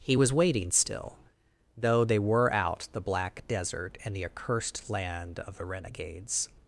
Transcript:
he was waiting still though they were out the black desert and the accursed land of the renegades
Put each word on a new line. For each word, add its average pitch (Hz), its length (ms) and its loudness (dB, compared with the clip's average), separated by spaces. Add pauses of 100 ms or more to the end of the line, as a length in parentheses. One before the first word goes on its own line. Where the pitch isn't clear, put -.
he 135 120 4
was 131 200 6
waiting 135 380 2
still - 460 0 (600)
though 117 280 4
they 113 140 4
were 110 340 4
out 85 400 0
the 107 80 -6
black 92 460 -4
desert 90 580 -6
and 101 100 -6
the 90 100 -4
accursed - 640 -6
land 87 520 -4
of 98 160 -12
the 92 80 -8
renegades 90 840 -8 (180)